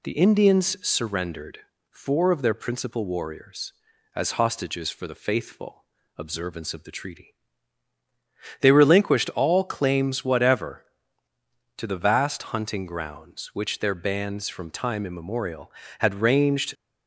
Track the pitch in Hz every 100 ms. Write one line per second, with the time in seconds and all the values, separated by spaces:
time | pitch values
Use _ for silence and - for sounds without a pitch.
0 | - - 190 208 202 190 180 - - -
1 | 113 98 87 80 76 - _ _ _ -
2 | - 147 180 165 123 104 - 120 123 117
3 | 98 90 78 78 - - - _ _ _
4 | _ - 92 - 117 - 87 85 80 -
5 | 85 76 - 113 - - - _ _ _
6 | _ - 80 85 87 82 80 80 80 -
7 | 95 85 - _ _ _ _ _ _ _
8 | _ _ _ _ - - 135 143 143 180
9 | 202 127 - - 143 180 185 - 135 135
10 | 135 131 127 123 123 123 76 65 _ _
11 | _ _ _ _ _ _ _ - 107 92
12 | 101 117 143 - - 110 107 101 92 85
13 | 76 76 76 - - 104 107 - 104 90
14 | 98 98 101 101 - - 82 - 123 107
15 | 98 87 85 120 95 78 78 - - -
16 | 107 98 113 139 143 139 - - _ _